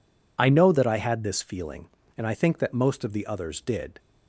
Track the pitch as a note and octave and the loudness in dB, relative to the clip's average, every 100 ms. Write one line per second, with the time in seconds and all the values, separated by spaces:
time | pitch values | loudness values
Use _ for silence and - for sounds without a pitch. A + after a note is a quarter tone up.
0 | _ _ _ - B2+ C#3+ F#3+ D3+ A#2+ A2 | _ _ _ 0 4 6 6 4 2 0
1 | A2+ A#2 G#2 - - F#2+ D#2+ C#2 - _ | -2 -2 -2 -6 -8 -10 -8 -12 -16 _
2 | _ - A2 A2 E3+ D#3+ - A#2+ C3 C3+ | _ -8 -6 0 0 0 -4 0 0 0
3 | A2 G#2 G2+ G2+ E2 E2 - G#2+ C2+ - | -6 -6 -8 -8 -8 -8 -6 -6 -6 -16
4 | _ _ | _ _